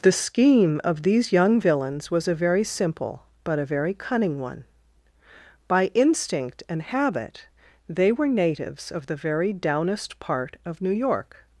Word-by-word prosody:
The 190 - +8
scheme 205 - +4
of 165 -3 -1
these 225 +5 +3
young 195 +5 +5
villains 145 -5 0
was 170 -1 -1
a 180 - +2
very 175 +4 +2
simple, 185 -6 -4 0.2
but 155 -3 -1
a 145 - -2
very 145 +5 -2
cunning 200 - -2
one. 125 -2 -10 1.0
By 185 +1 +3
instinct 245 - +1
and 165 -2 -5
habit, 280 - -3 0.4
they 185 +4 +3
were 295 +6 0
natives 170 - -1
of 170 -5 -8
the 160 - -5
very 160 +6 -1
downest 175 +3 -2
part 130 +3 -5
of 170 0 -10
New 190 0 0
York. 260 +6 -3
175 Hz, 155 wpm, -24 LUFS, 155-215 Hz, 1.0 s, The